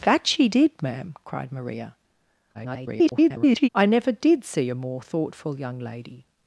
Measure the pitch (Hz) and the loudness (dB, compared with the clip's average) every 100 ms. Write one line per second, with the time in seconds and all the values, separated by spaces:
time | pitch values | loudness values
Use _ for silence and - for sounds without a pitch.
0 | - 294 - - 247 233 302 - 139 127 | 4 2 2 2 4 6 4 2 -6 -6
1 | 175 139 - 139 135 131 123 113 113 _ | -10 -14 -10 -8 -8 -8 -8 -8 -12 _
2 | _ _ _ _ _ 113 120 127 127 110 | _ _ _ _ _ -14 -10 -10 -8 0
3 | 330 - 320 226 285 233 254 208 202 233 | 0 4 2 4 2 4 2 4 4 4
4 | 262 214 294 330 - 160 123 123 127 127 | 0 0 2 2 0 -2 -2 -4 -6 -8
5 | - 165 156 - 156 139 131 123 120 117 | -4 -4 -4 -6 -8 -6 -8 -8 -10 -12
6 | 120 123 _ _ | -14 -18 _ _